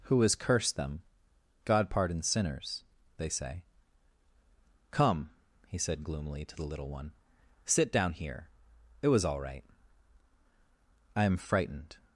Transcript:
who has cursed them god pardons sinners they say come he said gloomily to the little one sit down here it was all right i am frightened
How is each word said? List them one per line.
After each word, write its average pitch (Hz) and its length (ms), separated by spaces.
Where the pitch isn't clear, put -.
who 131 180
has 107 140
cursed - 400
them 71 280
god 107 240
pardons 85 380
sinners 82 560
they 80 120
say 69 340
come 92 400
he 95 100
said 78 260
gloomily 76 420
to - 100
the 80 100
little 73 240
one 71 240
sit - 260
down 92 220
here 73 360
it 143 60
was 120 160
all 73 160
right 67 240
i 107 80
am 95 140
frightened 78 600